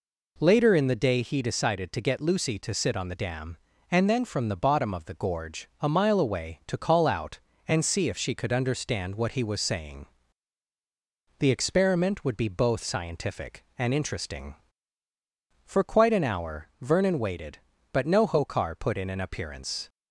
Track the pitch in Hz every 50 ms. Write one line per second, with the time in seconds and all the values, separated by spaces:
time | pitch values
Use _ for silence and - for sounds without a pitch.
0 | _ _ _ _ _ _ _ - 151 165 208 240 233 226 196 156 139 127 127 107
1 | - 131 123 123 113 - 151 139 120 120 - - - 120 107 92 92 85 - 120
2 | 104 135 131 - 151 165 190 180 - - 107 95 - - 101 - - 143 110 104
3 | 92 90 90 - 107 90 82 78 78 85 80 _ _ _ _ _ _ _ 180 180
4 | 190 202 220 247 247 - - 151 120 107 101 87 - 139 143 151 135 107 95 85
5 | - - 95 _ - 98 87 82 80 80 80 - - _ _ _ - 147 151 180
6 | 202 214 214 196 156 110 98 85 80 82 82 _ _ - - - - - 160 170
7 | 165 139 101 82 78 - - - _ _ _ _ _ - 160 160 156 - - 202
8 | 180 127 - - - - 117 - - 101 123 127 131 127 123 - - - 123 98
9 | 90 92 98 107 117 110 - 131 117 104 104 98 - - 120 85 80 76 71 69
10 | - - _ _ _ _ _ _ _ _ _ _ _ _ _ _ _ _ _ _
11 | _ _ _ _ _ _ _ _ 151 135 120 - - - - 185 190 190 185 170
12 | 175 190 202 - - 139 110 - 117 107 90 - 127 120 117 104 - - - 101
13 | 87 85 85 - - 104 - - 76 - - - _ _ _ - 123 120 131 151
14 | 147 - - 85 - - - 69 67 71 - _ _ _ _ _ _ _ _ _
15 | _ _ _ _ _ _ _ _ _ _ _ _ _ - - 196 185 - - 214
16 | 226 226 220 196 156 120 101 87 82 80 78 76 - _ _ _ 127 123 156 185
17 | 196 190 175 139 110 98 90 85 80 73 69 - _ _ _ _ _ _ - 131
18 | 131 151 180 214 226 - - 151 135 - - 127 92 82 80 _ - 131 104 98
19 | 95 95 92 95 95 - - - 87 76 71 65 69 - - - - - _ _
20 | _ _